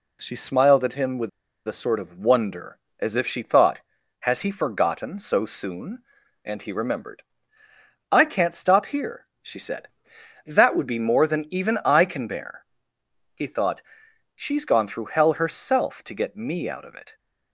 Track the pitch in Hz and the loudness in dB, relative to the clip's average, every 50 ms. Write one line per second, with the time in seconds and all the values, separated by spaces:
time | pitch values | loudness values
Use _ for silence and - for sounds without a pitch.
0 | _ _ _ _ - - 123 - - - 139 131 135 143 139 131 123 120 - 139 | _ _ _ _ -10 -8 -6 -6 -6 0 2 4 6 8 6 6 4 -2 -2 -2
1 | 135 131 127 123 117 101 _ _ _ _ _ _ _ 110 - - - 123 113 104 | -4 -2 -2 -4 -6 -6 _ _ _ _ _ _ _ -8 -8 -4 -2 0 0 -2
2 | 92 82 87 90 101 117 127 120 110 101 90 90 - 98 - _ _ _ _ _ | -2 -10 -12 -2 2 4 4 4 2 -2 -6 -10 -14 -14 -18 _ _ _ _ _
3 | - 110 104 120 127 - - - 160 _ - 139 113 78 - - _ _ _ _ | -4 -2 -2 -2 -2 -2 -6 -8 -4 _ 6 6 6 6 2 -4 _ _ _ _
4 | _ _ _ _ - 123 123 - - 202 196 - 165 127 104 92 90 82 82 - | _ _ _ _ -2 0 0 0 0 -2 -2 -2 -4 -4 0 0 0 0 0 -4
5 | 113 123 175 202 - - 113 101 110 - - - - 98 90 90 113 175 240 262 | -8 -10 -8 -10 -4 0 0 0 0 -2 -6 -6 -6 -6 -8 -8 -10 -10 -12 -12
6 | _ _ _ _ _ _ _ _ _ - 107 101 - 104 95 101 113 127 113 82 | _ _ _ _ _ _ _ _ _ -10 -10 -8 -8 -6 -6 -4 -4 -4 -4 -6
7 | - 62 52 _ _ _ _ _ _ _ _ _ _ _ _ _ _ _ _ _ | -6 -14 -18 _ _ _ _ _ _ _ _ _ _ _ _ _ _ _ _ _
8 | _ _ 165 220 311 202 - 190 175 170 - - - - 185 208 - - - 285 | _ _ 4 4 4 4 2 -2 -2 0 -2 -2 2 4 4 4 2 -2 -6 -6
9 | 277 - - - _ _ _ _ _ - - 196 - - 76 58 - - _ _ | -6 -6 -10 -12 _ _ _ _ _ -14 -10 -10 -6 -6 -8 -8 -10 -20 _ _
10 | _ _ _ - - - _ - _ 151 151 190 240 247 - 180 143 120 120 117 | _ _ _ -20 -20 -20 _ -20 _ 0 4 4 4 4 4 0 -2 0 -2 -2
11 | 113 113 120 131 156 151 156 151 151 151 180 185 185 208 233 208 - 131 143 156 | 2 2 4 4 4 4 2 -2 -2 -4 -4 -2 -2 -2 -2 0 2 4 4 4
12 | 185 185 - 143 120 101 98 73 - - - - _ _ _ _ _ _ _ _ | 4 2 0 -8 -6 -6 -6 -8 -10 -12 -18 -20 _ _ _ _ _ _ _ _
13 | _ _ _ _ _ _ _ _ 151 131 _ 117 101 92 82 - _ _ - - | _ _ _ _ _ _ _ _ -10 -6 _ 0 0 0 -2 -4 _ _ -20 -20
14 | - _ _ _ _ _ _ _ - - 285 294 285 - 123 113 107 101 - 117 | -20 _ _ _ _ _ _ _ -6 -4 -4 -4 0 2 2 2 2 0 -6 -8
15 | 107 - - 156 151 160 151 - 165 165 - - - - 262 254 - - - - | -8 -4 2 4 4 4 4 0 -2 -4 -2 -4 0 0 2 0 0 -2 -6 -12
16 | - - 104 101 104 - _ 104 113 131 170 180 131 82 67 65 - - - - | -14 -14 -4 -4 -4 -4 _ -8 -6 -6 -4 -4 -4 -6 -6 -8 -12 -18 -18 -20
17 | - - - _ _ _ _ _ _ _ | -20 -20 -20 _ _ _ _ _ _ _